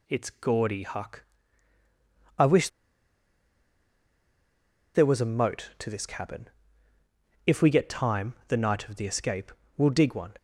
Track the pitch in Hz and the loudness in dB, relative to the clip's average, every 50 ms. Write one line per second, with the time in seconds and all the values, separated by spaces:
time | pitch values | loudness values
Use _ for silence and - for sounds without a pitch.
0 | _ _ 143 120 - - _ _ - 131 117 113 113 107 104 98 95 - - 104 | _ _ -6 -6 -6 -10 _ _ -2 0 0 0 0 -2 -2 -6 -8 -10 -10 -10
1 | 101 - - - _ _ _ _ _ _ _ _ _ _ _ _ _ _ _ _ | -10 -12 -16 -20 _ _ _ _ _ _ _ _ _ _ _ _ _ _ _ _
2 | _ _ _ _ _ _ _ - 143 139 180 185 - - _ _ _ _ _ _ | _ _ _ _ _ _ _ 2 4 4 4 2 2 0 _ _ _ _ _ _
3 | _ _ _ _ _ _ _ _ _ _ _ _ _ _ _ _ _ _ _ _ | _ _ _ _ _ _ _ _ _ _ _ _ _ _ _ _ _ _ _ _
4 | _ _ _ _ _ _ _ _ _ _ _ _ _ _ _ _ _ _ _ 170 | _ _ _ _ _ _ _ _ _ _ _ _ _ _ _ _ _ _ _ 4
5 | 156 139 139 113 123 113 113 117 117 104 - - - - - _ - 113 107 101 | 4 4 4 0 0 -2 0 0 0 0 0 -6 -14 -18 -18 _ -12 -10 -10 -10
6 | - - - - 95 - - - 117 - _ _ _ _ _ _ _ _ _ _ | -12 -12 -10 -12 -10 -10 -12 -16 -16 -20 _ _ _ _ _ _ _ _ _ _
7 | _ _ _ _ _ _ _ _ _ - 151 - 165 156 139 143 - - - - | _ _ _ _ _ _ _ _ _ 0 2 4 4 6 6 4 2 0 -6 -2
8 | 131 120 107 98 98 117 123 _ _ _ 127 117 110 107 104 101 - - 104 - | -2 0 0 -2 -4 -6 -10 _ _ _ -2 0 2 0 0 -2 -4 -12 -10 -10
9 | 104 98 - - - 123 101 95 - - - _ _ _ _ - 143 147 127 165 | -8 -8 -8 -6 -4 -4 -6 -6 -8 -14 -20 _ _ _ _ 0 2 2 4 4
10 | 156 127 - 110 85 92 - - | 2 2 2 -8 -12 -12 -16 -20